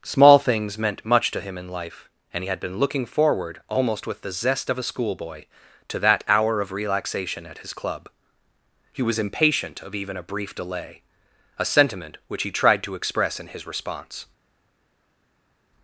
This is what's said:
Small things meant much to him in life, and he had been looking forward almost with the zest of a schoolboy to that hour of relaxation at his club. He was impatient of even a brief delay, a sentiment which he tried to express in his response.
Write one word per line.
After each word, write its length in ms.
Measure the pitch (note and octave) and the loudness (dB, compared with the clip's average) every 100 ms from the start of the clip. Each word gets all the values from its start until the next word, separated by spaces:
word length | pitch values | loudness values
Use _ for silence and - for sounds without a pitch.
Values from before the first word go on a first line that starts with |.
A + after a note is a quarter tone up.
Small 360 | - - C#3+ C#3+ | -2 10 12 12
things 400 | - A2 G#2 G2+ | 8 0 -2 -2
meant 260 | A2 G2 | -4 -4
much 240 | A2 A#2 - | 2 2 2
to 120 | G2 | -4
him 180 | F#2+ F#2 | -6 -8
in 80 | F2+ | -8
life, 400 | F2+ E2+ - - _ _ | -8 -8 -12 -20 _ _
and 100 | F2 | -6
he 60 | F#2 | -4
had 140 | F#2 | -4
been 180 | F#2 F#2+ | -4 -2
looking 260 | C3+ C#3+ | -2 -2
forward 560 | A#2+ - D#3 G#2+ E2+ - _ | -4 2 2 2 -4 -10 _
almost 380 | A2 B2+ G#2+ - | -2 0 -2 -6
with 160 | G2+ | -8
the 80 | G2 | -8
zest 400 | F2+ A#2+ C3+ - | -2 -2 -2 -4
of 80 | B2+ | -4
a 60 | |
schoolboy 600 | A#2+ - A2+ F2+ E2 D#2 - _ - _ - | -4 -4 -4 -4 -8 -10 -16 _ -20 _ -10
to 100 | G2 | 0
that 240 | G#2 G#2 - | 2 2 4
hour 320 | G#2 A2 A2 | 4 4 0
of 100 | G2 | -2
relaxation 760 | G2 G#2 G2 - G2+ F2+ - E2 | -4 -2 -2 -2 -6 -6 -8 -12
at 120 | D#2+ | -14
his 160 | - | -12
club. 340 | - G2 D#2 - _ _ _ _ _ _ _ _ | -6 -6 -6 -12 _ _ _ _ _ _ _ _
He 100 | - | -4
was 160 | A#2 A2 | -2 0
impatient 640 | G#2 - D#3 D3+ E2 D2+ | -4 0 0 0 -6 -12
of 140 | G2 G2+ | -10 -10
even 200 | G2 F#2+ | -8 -10
a 60 | |
brief 320 | E2 G2+ G2+ | -6 -6 -6
delay, 480 | - F2+ F2+ E2 F2 _ _ _ _ _ - | -8 -6 -8 -10 -18 _ _ _ _ _ -6
a 80 | |
sentiment 540 | - - C#3 G2 D#2+ - _ | 2 4 2 0 -12 -16 _
which 160 | G2+ | -6
he 80 | G#2 | -4
tried 320 | - B2 G#2 | 2 4 4
to 120 | G2+ | -2
express 440 | F#2 - - F#2 - | -6 -4 -2 -2 -4
in 80 | E2+ | -10
his 180 | F2 | -12
response. 600 | E2 - - D2+ D2+ - - _ _ _ _ _ _ _ _ _ _ _ _ _ _ _ | -10 -8 -8 -10 -12 -18 -18 _ _ _ _ _ _ _ _ _ _ _ _ _ _ _